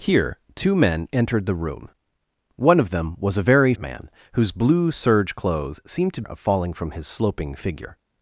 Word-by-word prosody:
Here - - +1 0.2
two 195 +1 +1
men 85 - +2
entered 115 -5 +1
the 100 - 0
room. 80 -5 -7 0.7
One 170 +7 +6
of 120 - +1
them 85 -2 -4
was 100 0 -1
a 100 - +1
very 130 +2 +6
man 70 -10 -12 0.3
whose 115 -7 +1
blue 160 - +2
serge 105 -8 +2
clothes 75 -6 -4
seemed 180 +2 -1
to 125 - -7
of 110 - -12
falling 90 -4 -1
from 80 -2 -7
his 80 -1 -9
sloping 85 -10 -3
figure. - - -9
100 Hz, 185 wpm, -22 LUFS, 85-125 Hz, 0.7 s, One